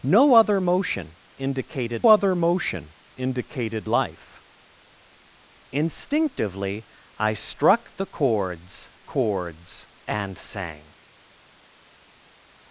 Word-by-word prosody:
No 235 - +6
other 215 -3 +7
motion 175 - 0 0.2
indicated 130 - -1
other 205 -3 +7
motion 170 - 0 0.2
indicated 125 -3 -4
life. - - -2 1.3
Instinctively 125 - -1 0.3
I 110 0 +2
struck 215 - +2
the 195 0 -3
chords 95 - -2
chords 90 -4 -3 0.2
and 100 -2 -3
sang. 80 -7 -6
125 Hz, 75 wpm, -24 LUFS, -, 1.3 s, other